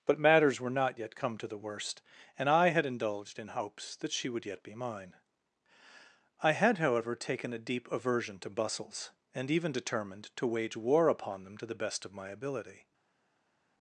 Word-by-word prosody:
But 145 - +4
matters 150 -4 +8
were 125 -1 -3
not 130 0 +1
yet 110 0 -9
come 125 -5 -3
to - - -7
the 105 - -9
worst, 105 -1 -6 0.4
and 135 +1 +1
I 170 +4 +8
had 165 -2 +3
indulged 105 -5 -4
in - - -10
hopes - - -7
that - - -6
she - - -1
would 115 -2 -5
yet - - -9
be 105 - -15
mine. 110 -7 -8 1.3
I 155 -1 +6
had 215 +7 +5
however 120 -6 +2
taken 125 -2 -4
a 115 - -6
deep 125 +2 -5
aversion 120 -5 -1
to - - -9
bustles, 110 +1 -4 0.2
and 130 +3 -4
even 170 0 +2
determined 105 -5 -4
to - - -1
wage 115 -1 -2
war 140 +9 +5
upon 95 -1 -1
them 100 +3 -16
to 120 - -9
the 115 -1 -7
best - - -3
of - - -13
my 95 -1 -11
ability. 135 +8 -8
120 Hz, 190 wpm, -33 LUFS, 105-140 Hz, 1.3 s, matters